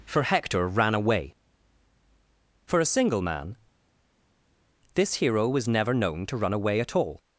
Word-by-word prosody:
For - - +1
Hector 90 0 +1
ran 110 +3 +2
away 105 -8 0 1.4
for 175 - +4
a 165 - +2
single 235 - +2
man; 85 - -6 1.4
this 185 +2 +2
hero 110 -1 +1
was 130 -1 -1
never 115 +1 +1
known 95 -7 -1
to 130 - -6
run 105 -3 -1
away 105 +1 0
at 120 - -7
all. - - -1
110 Hz, 145 wpm, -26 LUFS, 95-120 Hz, 1.4 s, for